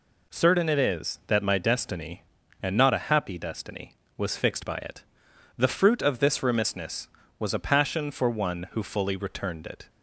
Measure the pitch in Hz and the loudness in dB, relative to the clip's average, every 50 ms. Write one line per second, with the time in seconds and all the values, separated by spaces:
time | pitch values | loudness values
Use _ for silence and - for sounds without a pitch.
0 | _ _ _ _ _ _ - - - 170 180 175 170 160 151 139 131 107 92 78 | _ _ _ _ _ _ -4 2 4 4 4 4 2 2 2 2 2 2 0 -2
1 | - - - - _ - 107 104 101 98 98 98 90 117 123 120 - - 98 85 | -6 -10 -12 -12 _ 0 0 2 4 2 0 2 4 2 0 0 0 -6 -6 -6
2 | 78 80 87 - _ _ _ _ _ _ - _ - 95 95 110 131 135 107 90 | -6 -8 -10 -12 _ _ _ _ _ _ -14 _ -4 -2 2 4 4 4 4 0
3 | - - 151 151 - - 92 85 90 82 82 - - - 92 - - - _ _ | 0 2 0 0 0 -2 -8 -6 -6 -8 -8 -8 -12 -12 -12 -12 -14 -14 _ _
4 | _ _ _ - 104 95 - - - 113 - - - - 82 78 - - - - | _ _ _ -4 -4 -4 -2 0 0 0 0 -2 -6 -6 -6 -6 -8 -10 -12 -14
5 | _ _ _ _ _ _ _ - - _ _ - 120 123 - - 190 208 240 240 | _ _ _ _ _ _ _ -20 -20 _ _ 0 0 0 4 6 6 6 6 6
6 | 135 147 131 117 - 143 - - - 127 120 113 110 - - 90 82 - - - | 2 0 2 4 2 2 2 2 0 0 2 2 0 -2 -4 -6 -8 -8 -8 -10
7 | - _ _ _ _ _ _ _ 110 98 - 95 - - - 143 147 - - 156 | -12 _ _ _ _ _ _ _ -4 -2 -2 -2 0 2 2 2 2 2 -2 -4
8 | 147 147 - - 127 120 117 107 101 90 90 87 85 - - 113 101 - - 104 | -4 -4 -2 0 0 0 0 0 -2 -2 -2 -4 -6 -4 -4 -4 -4 -2 -2 -2
9 | 98 98 98 92 101 92 - - - 92 85 80 80 - - _ - _ _ _ | 0 0 -2 -2 -4 -6 -6 -4 -4 -4 -4 -6 -8 -10 -12 _ -14 _ _ _